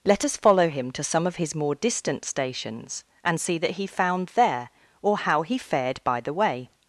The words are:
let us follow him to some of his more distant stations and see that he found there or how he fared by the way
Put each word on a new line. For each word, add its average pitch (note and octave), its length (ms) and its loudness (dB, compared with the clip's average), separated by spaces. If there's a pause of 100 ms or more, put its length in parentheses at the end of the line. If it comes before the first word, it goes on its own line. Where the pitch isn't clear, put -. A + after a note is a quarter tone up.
let G3+ 220 4
us D4 140 -2
follow F#3 320 6
him C3 220 -4
to D3+ 120 -8
some E3+ 240 0
of F3 80 -4
his D#3+ 180 -4
more D3 220 -2
distant - 480 -2
stations - 800 -8 (200)
and E3+ 160 0
see E3+ 180 -2
that F3+ 140 -2
he G3 140 -6
found F3+ 440 -2
there C#3+ 400 2 (320)
or G3+ 160 2
how D#3+ 240 2
he A#3 160 -4
fared C3 480 -2
by A#2+ 160 2
the C#3+ 120 -6
way D3 360 -2 (200)